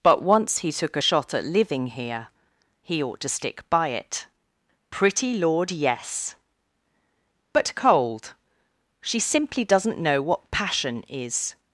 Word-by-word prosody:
But 165 -2 +7
once 215 +4 +4
he 165 - -3
took 155 0 -3
a 145 - 0
shot 150 -3 +2
at - - -1
living 150 -8 0
here, 120 -2 -8 0.5
he 160 -4 -2
ought 130 - -7
to - - -4
stick - - -4
by 165 -1 +3
it. - - -6 0.6
Pretty 220 +5 +2
Lord 170 +1 +1
yes. 150 -8 -2 1.2
But - - +2
cold. 115 -3 +3 0.7
She 230 - -1
simply 285 +1 +1
doesn't 195 0 +2
know 145 -4 +2
what 175 +5 -2
passion 135 - -1
is. 125 -4 -3
165 Hz, 140 wpm, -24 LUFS, 135-195 Hz, 1.2 s, But